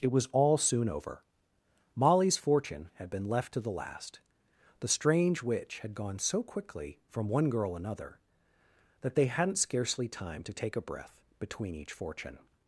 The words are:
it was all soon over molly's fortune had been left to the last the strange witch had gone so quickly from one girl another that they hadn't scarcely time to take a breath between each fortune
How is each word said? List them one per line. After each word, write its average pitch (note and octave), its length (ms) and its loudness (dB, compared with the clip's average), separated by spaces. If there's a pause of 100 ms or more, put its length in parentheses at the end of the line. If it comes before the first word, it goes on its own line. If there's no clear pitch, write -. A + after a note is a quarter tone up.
it C3 100 2
was B2+ 200 4
all C#3+ 260 6
soon A#2+ 320 2
over - 340 -6 (720)
molly's F3+ 420 6
fortune F2 580 0
had F#2+ 140 -10
been G2 160 -4
left A#2+ 280 0
to C3+ 60 -2
the A2 120 -4
last C#2+ 480 -10 (600)
the - 80 -6
strange E3+ 560 2
witch A#2 360 -2
had G#2 140 -10
gone G2 240 -6
so F#3+ 240 -2
quickly E2 680 -8
from G#2+ 220 -4
one C#3+ 200 4
girl G#2+ 260 0
another F2 440 -8 (840)
that C3 140 -4
they C#3+ 120 6
hadn't F3+ 300 0
scarcely B2 500 0
time E2+ 360 -8
to G#2 100 -10
take - 240 -4
a A2+ 40 -2
breath - 420 -12 (160)
between F#2+ 360 -6
each D2+ 180 -10
fortune - 460 -10 (280)